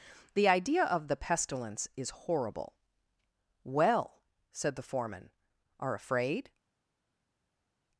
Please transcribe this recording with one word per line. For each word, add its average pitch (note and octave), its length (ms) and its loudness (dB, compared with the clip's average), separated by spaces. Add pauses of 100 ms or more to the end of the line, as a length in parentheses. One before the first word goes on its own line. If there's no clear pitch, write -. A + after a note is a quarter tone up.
(320)
The G3+ 140 4
idea F#3+ 380 4
of D#3 220 0
the C#3+ 80 2
pestilence B2 800 -2
is C3 140 -6
horrible. - 680 -4 (840)
"Well," D#3+ 600 0 (280)
said C#3 240 -4
the C3+ 60 -10
foreman, A2+ 500 -6 (460)
"are C3 160 -4
afraid?" C3 580 -2 (1500)